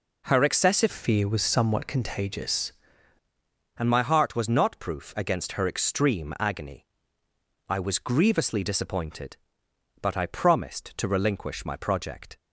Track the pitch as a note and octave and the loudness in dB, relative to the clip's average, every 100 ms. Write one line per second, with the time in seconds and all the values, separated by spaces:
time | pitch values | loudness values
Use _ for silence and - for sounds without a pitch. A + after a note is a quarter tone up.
0 | _ _ - C3 C#3 - F#3 G3 A3 - | _ _ 2 4 4 4 4 4 0 0
1 | - G#2+ G2+ G#2+ - - A2+ G#2+ - C3+ | 2 2 2 0 0 2 2 0 0 -4
2 | A2+ - G2 - - - - _ _ _ | -2 -4 -4 -4 -4 -4 -4 _ _ _
3 | _ _ _ _ _ _ _ - A#2+ A#2+ | _ _ _ _ _ _ _ -2 2 2
4 | A#2+ D#3 C#3+ A#2+ A2 A#2+ E3+ - - D2 | 4 2 2 0 2 4 2 0 -6 -6
5 | - - - F2+ - - F#2 - - - | -6 -6 -2 -2 -2 -2 -2 0 -4 2
6 | C#3+ F#2+ D2+ - G#2+ F#2 C#2+ C2 _ _ | 2 2 -4 -2 -2 -2 -10 -14 _ _
7 | _ _ _ _ _ _ - G2 F#2 F#2 | _ _ _ _ _ _ -4 -2 -2 -4
8 | - B2 G#3+ G3+ - A2 F#2+ G2 F2+ F#2 | 0 2 4 2 0 -2 -2 -4 -4 -4
9 | D#2+ - C#2 - _ _ _ _ _ _ | -4 -8 -12 -14 _ _ _ _ _ _
10 | G2 F#2+ F2 - F3 D#3 D#2+ - - - | -4 -2 -4 2 4 4 0 -10 -12 -6
11 | G2+ F#2+ G#2 G2 D2+ - C#2+ C#2+ - F#2+ | 0 2 2 -2 -6 -8 -8 -6 -2 -2
12 | - B1 - - _ | -2 -12 -16 -20 _